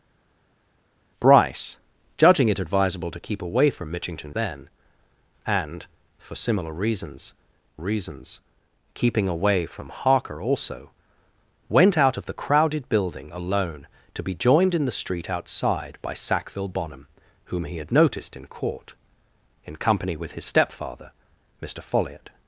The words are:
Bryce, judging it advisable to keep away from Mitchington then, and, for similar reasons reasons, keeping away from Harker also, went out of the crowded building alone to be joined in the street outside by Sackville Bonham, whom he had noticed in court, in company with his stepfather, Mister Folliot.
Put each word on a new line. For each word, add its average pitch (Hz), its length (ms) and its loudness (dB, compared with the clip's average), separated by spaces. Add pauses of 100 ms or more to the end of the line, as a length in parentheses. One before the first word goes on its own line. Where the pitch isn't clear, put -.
(1200)
Bryce, 117 580 6 (400)
judging 151 320 6
it 95 100 0
advisable 90 500 0
to 85 100 -10
keep - 220 -6
away 117 280 2
from 80 220 -6
Mitchington 80 420 -8
then, 78 360 -6 (760)
and, 85 400 -2 (320)
for - 180 -14
similar 90 360 -2
reasons 85 640 -6 (420)
reasons, 80 640 -6 (540)
keeping 110 340 2
away 90 380 2
from 71 240 -12
Harker 123 520 0
also, 92 480 -4 (760)
went 170 280 6
out 139 220 4
of 101 80 -8
the - 80 -8
crowded 147 540 0
building 85 440 -2
alone 87 540 -4 (280)
to - 80 -8
be 92 120 -4
joined 165 400 4
in 151 120 0
the 123 60 -2
street - 380 -6
outside 87 720 -4
by - 120 -4
Sackville 98 540 -2
Bonham, 82 380 -6 (400)
whom 87 180 -2
he 80 140 -6
had 78 140 -6
noticed - 440 2
in 67 100 -12
court, - 480 -8 (680)
in 82 120 -10
company 92 400 0
with 80 160 -8
his - 120 -8
stepfather, - 680 -2 (480)
Mister - 200 -10
Folliot. 80 500 -4 (180)